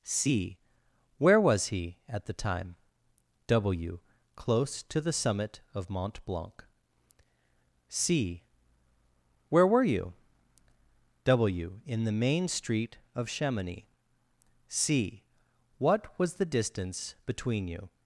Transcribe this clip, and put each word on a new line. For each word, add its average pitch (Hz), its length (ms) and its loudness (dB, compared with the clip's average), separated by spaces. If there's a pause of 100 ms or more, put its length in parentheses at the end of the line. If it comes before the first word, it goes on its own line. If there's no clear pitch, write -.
C. 95 540 -2 (600)
Where 185 220 8
was 131 280 4
he, 87 280 -4 (140)
at 104 160 -6
the 107 80 -8
time? 90 420 -4 (720)
W. 90 520 0 (360)
Close 123 540 -2
to 156 100 -2
the 156 140 -2
summit 107 480 -2 (120)
of 95 160 -6
Mont 95 360 -4
Blanc. 90 380 -8 (1300)
C. 92 520 0 (1080)
Where 180 180 6
were 240 160 4
you? 90 300 0 (1120)
W. 98 480 2 (120)
In 113 180 -2
the 110 80 0
main 139 360 2
street - 500 -4 (160)
of 120 140 -4
Chamonix. 104 560 -4 (840)
C. 110 560 -2 (540)
What 180 280 2 (120)
was 180 160 0
the 196 120 0
distance 107 680 -4 (120)
between 110 420 -2
you? 90 220 -10 (160)